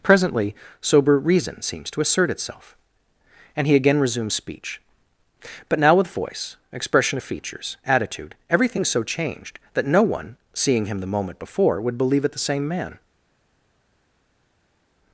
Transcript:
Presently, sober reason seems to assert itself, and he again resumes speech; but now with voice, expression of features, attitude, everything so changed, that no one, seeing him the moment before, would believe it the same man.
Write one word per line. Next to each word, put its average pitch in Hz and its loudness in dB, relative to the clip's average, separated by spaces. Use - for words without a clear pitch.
Presently, 170 2
sober 143 4
reason 156 0
seems - -10
to 151 -6
assert 156 0
itself, - -12
and 147 -2
he 151 6
again 139 4
resumes 117 -2
speech; - -10
but 156 0
now 151 8
with 185 4
voice, - -8
expression - 0
of 123 -6
features, - -10
attitude, 117 -2
everything 190 0
so 123 0
changed, - -8
that 135 -2
no 180 4
one, 98 -4
seeing 113 0
him 101 -6
the 92 -6
moment 98 -4
before, 104 0
would 120 -4
believe 135 2
it 139 -2
the - -10
same 143 -4
man. 151 -8